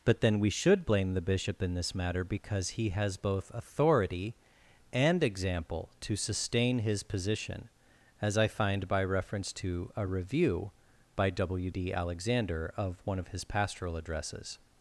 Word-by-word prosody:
But 115 - +4
then 110 -3 +5
we 105 0 +4
should 180 - +5
blame 95 -4 +3
the 95 - 0
Bishop 95 +2 -1
in 90 -1 -1
this 90 -1 -1
matter, 90 0 -1
because 100 0 -3
he 115 -2 -1
has 100 0 -1
both 95 -2 -2
authority 115 - +2 0.6
and 160 +7 +5
example 95 - -1
to 105 - -2
sustain 120 +4 +2
his 105 -2 0
position, 105 0 -3 0.5
as 105 +1 +1
I 110 0 +7
find 100 -3 0
by 95 0 +2
reference 95 +1 -2
to 90 -1 -5
a 105 - -1
"Review" 95 - 0 0.4
by 95 -2 +3
W. 95 -1 -2
D. 95 +1 -3
Alexander 85 -1 -1
of 95 -4 -4
one 100 -2 -2
of 90 - -7
his 90 -1 -6
"Pastoral 95 -3 -2
Addresses." 80 - -7
95 Hz, 160 wpm, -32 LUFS, 90-110 Hz, 0.6 s, I